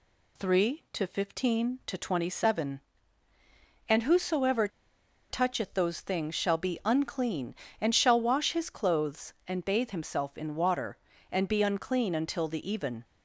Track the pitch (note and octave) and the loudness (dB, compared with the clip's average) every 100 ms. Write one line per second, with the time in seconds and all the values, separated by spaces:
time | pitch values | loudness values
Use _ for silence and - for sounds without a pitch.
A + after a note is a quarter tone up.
0 | _ _ _ _ F#3 F#3 G#3+ D4+ _ - | _ _ _ _ 2 4 4 0 _ -4
1 | F#3 - G3 - B3+ A3+ A#3+ B3+ - F#3 | -4 -2 -6 0 0 2 0 -4 -8 -8
2 | - F3+ F3 - E3+ E3+ C#3 C#3 _ _ | -2 0 0 2 2 2 -4 -6 _ _
3 | _ _ _ _ _ _ _ _ - A3 | _ _ _ _ _ _ _ _ 0 0
4 | A3+ F4 - D4+ C4 A#3 G3+ _ _ _ | 4 2 2 0 2 2 0 _ _ _
5 | _ _ _ - B3+ - G3+ - E3+ E3 | _ _ _ -2 0 0 -2 0 0 -2
6 | - F3+ D3+ - F#3+ E3 F#3 F3 G#3+ C4 | -4 -2 -2 -2 0 0 0 -2 0 2
7 | C#4 - B3 E3 A#2+ - - - A3 A3+ | 0 -2 -2 -2 -6 -10 -20 -2 0 4
8 | B3+ A#3+ A#3 C4+ D4 E4+ E4 - F#3+ D#3+ | 4 4 4 0 0 -4 -6 -2 2 2
9 | D3+ D3 - _ - F#3 F3+ G#3 B3 F3+ | 0 -4 -14 _ -6 -4 0 -2 -2 -6
10 | - D3+ C#3+ - D3+ D3+ F3+ E3 A2+ - | -4 -4 -4 -6 -6 0 0 0 -4 -10
11 | _ - _ F#3+ F#3+ G#3+ G3+ G3+ - B3+ | _ -20 _ -2 0 2 2 0 -2 0
12 | A3 E3 D#3+ - D#3+ D#3+ - G#3 C#3+ A#2 | 0 -2 -2 -2 -2 -4 -4 -4 -4 -6
13 | - _ | -12 _